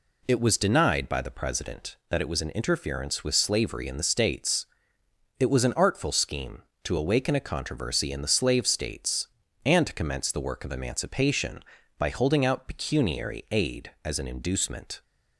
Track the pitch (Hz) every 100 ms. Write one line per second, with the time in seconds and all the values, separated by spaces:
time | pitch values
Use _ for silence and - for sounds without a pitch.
0 | _ _ - 120 117 - 101 135 156 73
1 | 65 65 - - 65 65 - - - -
2 | _ 82 78 82 78 - 117 170 - 67
3 | 69 - - - - 104 98 60 65 67
4 | - - 107 64 - - - _ _ _
5 | _ _ _ _ 127 131 123 - 190 -
6 | 78 - - 71 64 50 _ _ - 87
7 | 78 117 131 143 - 73 64 62 60 -
8 | 69 69 71 - 127 127 - - 57 -
9 | - - - _ _ _ - 175 151 -
10 | 156 67 - 78 67 - - 65 123 117
11 | - - 139 135 - - - - _ _
12 | - - 135 151 131 135 - - - 151
13 | 107 62 57 55 - 110 76 62 - _
14 | 80 78 65 64 71 95 - 57 - -
15 | _ _ _